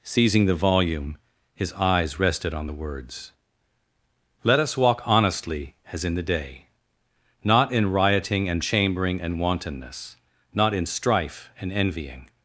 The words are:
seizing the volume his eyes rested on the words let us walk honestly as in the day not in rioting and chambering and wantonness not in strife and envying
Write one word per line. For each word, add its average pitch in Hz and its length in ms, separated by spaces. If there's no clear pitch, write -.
seizing 110 420
the 95 100
volume 80 600
his 92 200
eyes 90 460
rested 87 340
on 76 140
the 76 80
words 73 600
let 123 160
us 151 180
walk 123 280
honestly 90 720
as 90 140
in 85 100
the 90 80
day 76 440
not 123 300
in 107 180
rioting 98 580
and 85 120
chambering 92 600
and 85 200
wantonness 85 760
not 104 200
in 87 120
strife - 640
and 92 120
envying 80 580